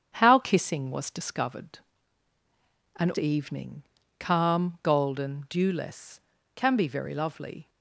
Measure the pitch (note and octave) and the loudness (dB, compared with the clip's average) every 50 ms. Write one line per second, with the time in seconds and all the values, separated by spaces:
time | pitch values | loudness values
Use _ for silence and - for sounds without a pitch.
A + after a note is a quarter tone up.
0 | _ _ - - A3+ A#3 B3+ C4 - - - E3+ - - E3+ C#3+ C3+ C3 C3+ C#3+ | _ _ 0 4 8 8 8 8 6 2 2 2 2 0 -4 -4 -4 -4 -6 -6
1 | C3 - _ E3+ - - - - B2+ B2 - - - E3 - - _ _ _ _ | -8 -6 _ -8 -10 -8 -4 -4 -4 -4 -4 -10 -14 -16 -20 -20 _ _ _ _
2 | _ _ _ _ _ _ _ _ _ _ _ _ _ _ _ _ _ _ _ - | _ _ _ _ _ _ _ _ _ _ _ _ _ _ _ _ _ _ _ -2
3 | E3+ F3+ - - - D3+ D3 D3+ C#3+ - C#3+ C#3 C#3 B2+ - D3 - _ _ _ | -2 0 0 0 0 0 0 -2 -4 -6 -10 -10 -10 -12 -14 -16 -18 _ _ _
4 | _ _ _ _ - - F3 E3 E3+ E3+ E3+ E3+ F3+ F3 E3+ - - E3 D3+ C#3+ | _ _ _ _ -2 0 2 2 4 2 2 2 0 -2 -4 -2 0 2 2 4
5 | C#3+ C#3 C3+ C#3 C#3 C#3 C#3 C#3+ C#3+ - - F3 F#3 F#3+ F3+ D#3 - - - - | 2 0 -2 -4 -6 -6 -6 -10 -10 -4 -2 0 0 0 0 -2 -6 -8 -10 -16
6 | - - - - _ _ _ _ _ _ _ - - C4 C4 A3+ F3+ C3 A#2 C#3 | -20 -20 -20 -20 _ _ _ _ _ _ _ -2 0 2 2 2 0 0 -2 -6
7 | C3+ C#3+ C#3+ C#3+ D#3 D#3+ - - C#3+ C#3 - - D#3 _ _ _ | -6 -4 -6 -4 -6 -6 -6 -10 -12 -12 -12 -14 -16 _ _ _